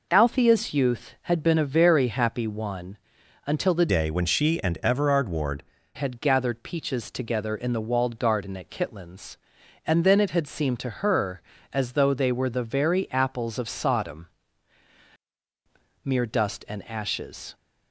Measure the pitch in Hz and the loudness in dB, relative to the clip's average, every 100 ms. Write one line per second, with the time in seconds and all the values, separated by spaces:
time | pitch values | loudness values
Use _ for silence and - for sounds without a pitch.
0 | _ 185 240 - 240 226 - 147 127 120 | _ 4 4 4 4 4 2 2 2 0
1 | - - - 175 165 160 147 147 175 156 | -6 -16 -2 0 4 2 2 4 6 4
2 | 123 113 117 120 110 104 107 92 90 104 | 2 2 0 0 -4 -4 -4 -6 -8 -14
3 | _ _ _ _ - 151 190 165 170 87 | _ _ _ _ -4 0 2 2 4 4
4 | 78 82 87 - 151 165 90 82 110 127 | 2 0 0 0 0 2 0 0 0 0
5 | 147 139 117 82 73 71 _ _ _ - | 2 2 0 -2 -2 -4 _ _ _ -6
6 | 139 120 139 135 123 113 - 170 - 123 | -6 -2 2 2 2 -4 -8 -8 -4 -4
7 | - - 117 113 107 107 123 117 110 120 | -4 -10 -4 -2 -2 -4 -2 -2 0 0
8 | 123 117 117 107 95 95 87 - 175 107 | 0 0 0 0 -2 -10 -10 -6 -6 -6
9 | 85 92 - - _ _ - _ - 165 | -14 -16 -18 -20 _ _ -20 _ 0 2
10 | 175 202 202 180 147 - 143 123 123 - | 4 4 4 0 -4 -2 -2 -2 -6 -4
11 | 208 160 95 90 _ - _ 135 127 143 | 0 0 0 -6 _ -20 _ -4 -2 2
12 | 139 135 131 123 131 120 117 139 156 185 | 2 2 0 0 -2 -2 -2 0 0 0
13 | - 131 131 - 117 110 117 - 143 120 | -2 0 0 -2 -4 -4 -6 -2 0 0
14 | 98 78 82 _ _ _ _ _ _ _ | -2 -10 -16 _ _ _ _ _ _ _
15 | _ _ _ _ _ _ _ _ _ _ | _ _ _ _ _ _ _ _ _ _
16 | 135 127 117 120 104 - - 104 - 113 | -2 -2 0 0 0 -4 -10 -10 -6 -6
17 | 104 - 69 62 - - _ _ _ | -6 -8 -8 -14 -16 -20 _ _ _